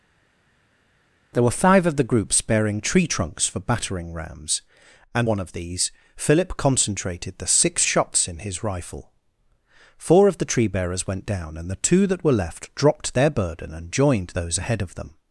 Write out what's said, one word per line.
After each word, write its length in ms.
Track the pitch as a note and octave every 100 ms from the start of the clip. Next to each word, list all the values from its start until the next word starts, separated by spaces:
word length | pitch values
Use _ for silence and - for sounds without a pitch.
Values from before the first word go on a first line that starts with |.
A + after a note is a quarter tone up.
| _ _ _ _ _ _ _ _ _ _ _ _ _
There 80 | B2
were 220 | A#2+ -
five 200 | F#3 F#3+
of 120 | E3+ D3
the 140 | A#2+
groups 300 | A#2+ F#2+ -
bearing 380 | - A2 G#2+ G#2
tree 280 | - F#3+ E3
trunks 400 | - E2 - -
for 100 | G2+
battering 540 | - A#2 - F#2 E2+
rams, 500 | E2 D#2 D2+ D#2 - _ _ - - _ A#2+
and 120 |
one 160 | A#2 G2+
of 140 | F2
these 380 | - E2+ F2+ - - _
Philip 400 | - - D3+ F3+
concentrated 840 | - C#3 B2+ - G2+ G2 F2 - -
the 80 | F#2
six 360 | - E3+ -
shots 440 | - E3+ - - -
in 120 | E2
his 240 | G2+ F2+
rifle. 480 | A2 F#2 - C#2+ - _ _ _ _ _ _ _ - _
Four 300 | - F3 G3+
of 100 | E3
the 80 |
tree 220 | D3 - A2
bearers 400 | F#2+ F2+ F2+ -
went 180 | F#2+
down, 320 | - G2 D#2+ D#2+
and 120 | F2
the 120 | F#2+
two 240 | - F3
that 180 | G3 F#3
were 160 | D#3 A#2
left 340 | F2 - -
dropped 400 | - C#3 - -
their 160 | B2 D3
burden 420 | C#3+ F2 D#2 D#2
and 180 | D#2+ E2+
joined 420 | G#2+ C#3+ A#2 F2
those 260 | F#2 E2+ F#2+
ahead 220 | F2+ A2
of 140 | G2
them. 220 | - D#2 - _